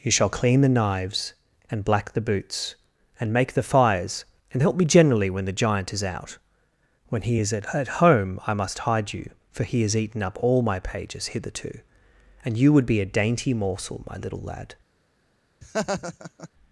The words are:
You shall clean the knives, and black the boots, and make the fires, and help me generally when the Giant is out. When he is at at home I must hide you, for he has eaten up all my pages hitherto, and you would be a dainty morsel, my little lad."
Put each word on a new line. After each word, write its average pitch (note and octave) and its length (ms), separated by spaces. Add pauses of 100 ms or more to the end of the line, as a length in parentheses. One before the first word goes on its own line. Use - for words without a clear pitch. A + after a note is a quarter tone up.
You A#2 100
shall G#2+ 180
clean B2+ 320
the C#3 80
knives, G2+ 680 (340)
and G#2 160
black G#2 280
the A2 120
boots, - 480 (460)
and A2+ 120
make B2 220
the C3+ 80
fires, G#2+ 640 (260)
and B2+ 80
help D3+ 160
me F3+ 80
generally C#3 460
when F#2+ 160
the F#2+ 80
Giant G#2 400
is G2+ 100
out. - 360 (720)
When A2+ 120
he A#2 180
is G#2+ 140
at G#2+ 240
at C#3 240
home G#2 460
I G#2+ 80
must G2 320
hide A2 260
you, - 200 (200)
for - 120
he A#2 180
has G#2+ 160
eaten A2 240
up F#2+ 180
all B2 220
my G2+ 180
pages - 480
hitherto, - 520 (640)
and A2+ 140
you C#3+ 140
would C3 160
be A2+ 120
a G2 80
dainty A2+ 460
morsel, G2 560
my - 80
little F#2+ 240
lad." - 340 (2000)